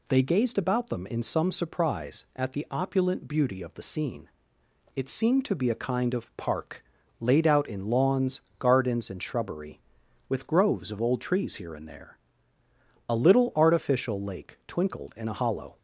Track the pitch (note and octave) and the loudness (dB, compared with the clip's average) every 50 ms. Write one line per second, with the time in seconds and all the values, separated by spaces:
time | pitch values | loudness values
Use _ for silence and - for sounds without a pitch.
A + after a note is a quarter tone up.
0 | _ _ C3+ C3 C3 C#3 E3 G3 B3 A#3+ - - E3 F#3 G3 A#3+ - - - F2 | _ _ 2 2 4 4 2 2 2 0 -2 -2 0 0 -2 -2 -2 -4 -6 -6
1 | F2+ - A#2 A#2 A#2 - - D#3+ D#3+ F#3 E3 - E3+ D#3 - - E3+ D3+ G#2+ E2 | -6 -4 -4 -2 0 2 2 2 0 0 0 -2 -4 -4 -2 -2 -2 -2 -2 -4
2 | D2 C#2+ - - - _ _ - C3 C3 - C#3 - _ C#3 C#3+ F3+ - - F#3+ | -6 -8 -8 -10 -12 _ _ -6 -6 -4 -4 -6 -6 _ -6 -6 -6 -2 0 0
3 | F3+ F3+ F3+ - D3+ B2 C#3+ D#3 D3 A#2+ G2+ F#2+ F2+ F2 _ - - - - D3+ | 0 0 -2 -4 -6 -4 0 0 0 0 -2 -6 -10 -10 _ -8 -6 -4 -4 -2
4 | D#3 B2+ D#2 C#2+ D#2 _ _ _ _ _ _ _ _ _ _ _ _ _ _ C#3 | -4 -4 -6 -10 -16 _ _ _ _ _ _ _ _ _ _ _ _ _ _ -6
5 | C3 - - - A3 A#3 B3+ C4+ C4 - F#3+ C#3 B2+ A#2+ A2+ - - - B2+ B2 | -2 2 2 4 4 4 2 2 0 0 -2 0 2 0 0 0 -2 -2 0 0
6 | B2 A#2+ A#2+ A#2+ - _ _ - - - G#2 F2 - _ - - _ _ _ _ | 0 0 0 -2 -6 _ _ -6 -2 -2 -2 -2 -4 _ -18 -20 _ _ _ _
7 | _ _ _ _ A#2 A#2 C3 D#3 D#3 D#3 D3+ D3 C#3+ - G#2+ G2 F#2+ G#2 A#2+ B2+ | _ _ _ _ 2 4 4 6 6 4 4 4 2 -2 -6 -6 -2 0 2 2
8 | C3+ C3+ C3+ C3 C3 C3 - - _ _ _ _ - B2 B2+ C3 B2 B2+ A#2+ A#2+ | 2 2 2 0 0 -2 -4 -6 _ _ _ _ 4 4 4 6 4 2 -2 -2
9 | A2 - G2+ F#2 - - - A#2+ A2+ G2 E2 D2+ D2+ D2+ D2+ _ _ _ _ _ | -4 -4 -8 -8 -8 -4 -4 -4 -2 -4 -6 -10 -10 -12 -14 _ _ _ _ _
10 | _ _ _ _ _ _ C3+ C3 - - D#3 E3+ G#3 G3 B2+ F#2 F#2 - A2 G2 | _ _ _ _ _ _ -4 -4 -2 0 2 4 4 4 0 -2 -4 -8 -4 -2
11 | A2+ A#2+ B2 A2+ - - F3+ G3+ F3 - - - F#2 E2 D#2+ D2+ D#2 D#2 D2 C#2+ | 0 0 0 -2 0 -2 -2 0 0 -2 -4 -4 -4 -10 -10 -12 -12 -14 -14 -14
12 | - - - _ _ _ _ _ _ _ _ _ _ _ _ _ _ _ _ _ | -16 -20 -20 _ _ _ _ _ _ _ _ _ _ _ _ _ _ _ _ _
13 | _ - A#2 A2+ B2 E3 G3+ B3 B3 A3+ - D#3 D#3 D#3+ E3 D#3+ - - C#3 B2 | _ -4 -2 4 6 8 8 8 4 2 2 4 6 6 4 2 2 0 -2 0
14 | - - G#2+ G2 G2+ G2 F#2+ D#2+ - - - _ _ - - F3 F#3 G3 - D2+ | 0 -4 -4 -4 -4 -6 -8 -8 -12 -16 -20 _ _ -8 -4 -2 -2 -2 -4 -8
15 | C#2 - - - A2 A2 G#2 - B2+ A#2 G#2 C#2+ A1+ - - _ | -12 -12 -10 -8 -6 -6 -4 0 0 0 0 -2 -8 -12 -18 _